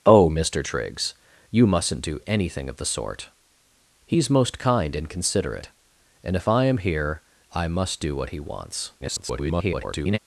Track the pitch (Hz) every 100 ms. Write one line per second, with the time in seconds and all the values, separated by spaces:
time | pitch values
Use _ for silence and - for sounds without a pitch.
0 | - 110 85 78 80 78 67 67 50 -
1 | - - _ - _ 110 113 87 - 73
2 | - 73 - 107 87 - 67 65 73 -
3 | 52 50 - _ _ _ _ _ _ _
4 | _ 165 - 139 120 - 131 120 78 73
5 | 78 87 - 101 76 52 - _ _ _
6 | _ _ - 90 107 117 131 131 92 78
7 | 73 78 _ _ _ 87 85 87 92 -
8 | 76 67 67 73 71 50 50 - - _
9 | 67 - - 60 71 85 92 73 50 50
10 | 76 104